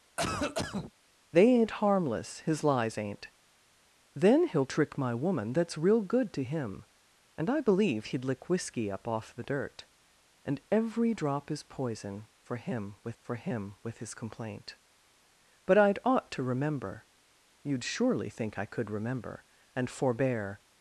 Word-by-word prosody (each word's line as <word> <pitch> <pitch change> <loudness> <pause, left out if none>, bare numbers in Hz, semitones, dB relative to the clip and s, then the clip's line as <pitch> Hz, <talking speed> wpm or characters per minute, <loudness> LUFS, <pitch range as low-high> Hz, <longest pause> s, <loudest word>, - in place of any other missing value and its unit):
They 175 +6 +10
ain't 220 -1 +1
harmless, 195 -7 +1
his 155 -1 -1
lies 120 -7 +2
ain't. 105 -1 -7 0.9
Then 245 - +7
he'll 135 - +2
trick 150 +2 0
my 125 -4 0
woman, 120 - -1
that's 170 +2 0
real 205 +8 +5
good 230 +1 +1
to 140 - -2
him; 130 -7 -6 0.5
and 155 - -1
I 300 +5 +2
believe 205 - +3
he'd 125 +6 -4
lick 130 -1 -4
whiskey 125 - -1
up 95 - -8
off 110 -2 -5
the - - -9
dirt. - - -5 0.6
And 140 0 -3
every 230 +2 +3
drop 145 -5 -3
is 150 -1 -5
poison 110 -5 -7
for 125 - -7
him 105 -3 -7
with 115 0 -9
for 120 - -6
him 105 -3 -6
with 115 0 -9
his 115 -3 -10
complaint. 110 -2 -11 0.9
But 185 +1 +7
I'd 200 -1 +7
ought 255 +2 +3
to 135 - -3
remember. 130 -5 -3 0.6
You'd 135 -4 -3
surely 235 - +1
think 110 -1 -6
I 95 - -3
could 115 -1 -6
remember, 110 +2 -6 0.3
and 125 0 -2
forbear. 120 -6 0
135 Hz, 150 wpm, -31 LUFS, 115-180 Hz, 0.9 s, They